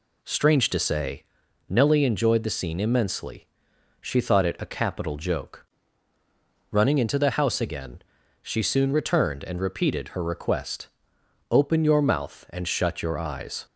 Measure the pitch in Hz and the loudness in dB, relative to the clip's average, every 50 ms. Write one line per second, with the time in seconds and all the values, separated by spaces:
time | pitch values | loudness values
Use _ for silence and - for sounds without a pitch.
0 | _ _ _ _ _ - - - - 151 156 139 - - - 82 - - 80 76 | _ _ _ _ _ -8 -4 2 4 4 4 4 2 2 0 -2 0 0 -2 -2
1 | 73 67 69 - _ _ _ _ _ _ _ _ _ _ 92 110 139 147 151 147 | -2 -4 -6 -8 _ _ _ _ _ _ _ _ _ _ 2 4 4 6 4 4
2 | 143 127 110 92 113 113 113 113 110 110 - - - 82 80 87 101 110 123 127 | 4 2 2 2 2 2 2 2 0 -2 -6 -4 -4 -4 -2 -2 0 0 2 2
3 | 110 92 - - - 69 58 62 _ _ _ _ _ _ _ _ _ _ _ _ | 0 0 -4 -8 -10 -10 -12 -12 _ _ _ _ _ _ _ _ _ _ _ _
4 | - - - 127 117 - 110 98 90 87 - - 92 - - - 117 101 - - | -14 -2 -2 0 2 4 4 4 4 2 -2 -4 -10 -10 -4 -2 -2 -2 -2 -4
5 | - 80 73 76 80 90 85 73 67 - - - _ _ _ _ _ _ _ _ | -6 -4 -4 -4 -2 -2 -2 -2 -4 -10 -18 -20 _ _ _ _ _ _ _ _
6 | _ _ _ _ _ _ _ _ _ _ _ _ _ _ - 104 107 131 151 143 | _ _ _ _ _ _ _ _ _ _ _ _ _ _ 2 2 4 4 4 2
7 | 120 110 - 139 147 139 - - 147 123 - - 120 78 78 69 67 65 - - | 2 0 0 0 0 0 2 2 0 0 0 -2 -4 -4 -4 -10 -10 -12 -14 -16
8 | _ _ _ _ _ _ _ _ _ - - 110 101 - - 135 135 135 139 151 | _ _ _ _ _ _ _ _ _ -4 -2 -2 -2 2 2 2 2 2 2 -2
9 | - - - 160 110 78 71 69 - - 90 87 95 95 - - - 85 82 73 | 0 2 2 2 2 2 -2 -6 -6 -6 -4 -2 -2 -4 -2 0 0 0 0 -2
10 | 67 - - 92 85 82 85 - - - 98 73 71 - - - - _ _ _ | -6 -6 -6 -4 -2 -2 -4 -4 -2 -2 -2 -2 -2 -10 -12 -12 -14 _ _ _
11 | _ _ _ _ _ _ _ _ _ _ 117 135 143 - 165 160 156 151 151 151 | _ _ _ _ _ _ _ _ _ _ 2 2 4 4 0 2 2 4 4 4
12 | 147 131 90 71 71 - - - - - - 90 90 - - - 92 85 - - | 4 2 0 0 -2 -8 -12 -20 -20 -10 -8 -6 -4 -4 -2 0 0 -2 -2 -2
13 | - 82 80 76 82 76 69 - - - - - - _ _ | -4 -4 -2 -2 -4 -6 -6 -8 -10 -10 -10 -12 -14 _ _